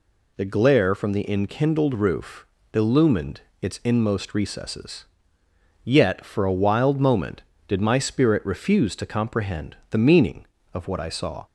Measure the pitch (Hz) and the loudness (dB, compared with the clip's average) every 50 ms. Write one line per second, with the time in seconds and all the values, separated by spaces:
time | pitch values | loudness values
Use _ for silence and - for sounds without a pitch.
0 | _ _ _ _ _ _ _ - 104 98 - 104 113 139 143 120 95 92 101 - | _ _ _ _ _ _ _ -8 -8 -2 0 2 4 4 4 4 4 2 0 -2
1 | - 104 101 101 98 104 104 98 101 - - - 151 156 160 156 151 147 131 101 | -2 -2 -2 -2 -2 -2 -2 -2 -2 -4 -2 -2 -2 0 0 0 0 -2 0 0
2 | 104 95 78 58 - - - - - _ _ _ _ _ - 110 110 110 120 147 | 0 0 0 -2 -6 -12 -20 -20 -20 _ _ _ _ _ -2 -2 0 2 4 4
3 | 160 160 117 85 73 71 - - _ _ _ _ - 95 - - _ 123 120 120 | 4 4 2 0 -2 -6 -12 -14 _ _ _ _ -8 -8 -8 -4 _ 0 2 2
4 | 113 104 101 95 - - - 107 101 - - - - - - - - - - - | 2 0 0 -2 -6 -6 -4 -4 -4 -4 -6 -12 -12 -12 -14 -14 -14 -16 -18 -20
5 | - _ _ _ _ _ _ _ _ _ _ _ _ _ _ _ _ 117 127 147 | -20 _ _ _ _ _ _ _ _ _ _ _ _ _ _ _ _ 4 4 4
6 | 123 95 90 - - - - 113 98 95 95 92 98 101 107 117 127 139 143 139 | 4 4 0 -6 -12 -8 -4 -2 0 0 0 2 2 2 2 2 2 0 0 2
7 | 139 135 123 98 71 55 - - - _ _ _ _ - 104 92 104 110 120 135 | 2 2 2 0 -2 -6 -10 -16 -20 _ _ _ _ -4 -2 0 0 0 0 0
8 | - - - - 131 113 104 95 - 101 87 - - - 202 208 139 - - - | -2 -4 0 2 2 2 2 0 -2 -6 -8 -6 0 0 2 2 2 0 -2 -8
9 | 98 - - 107 110 113 - 117 101 98 90 78 71 69 - - _ _ - 110 | -12 -6 -4 -4 -4 -2 -4 -6 -4 -4 -6 -8 -8 -12 -16 -20 _ _ -2 2
10 | 113 135 175 175 117 76 - - - _ _ _ _ _ _ 92 - - 92 80 | 4 6 6 6 4 2 -2 -10 -20 _ _ _ _ _ _ -10 -8 -6 -6 -6
11 | 80 82 - - - 82 78 - - _ | -6 -8 -8 -8 -8 -8 -10 -12 -16 _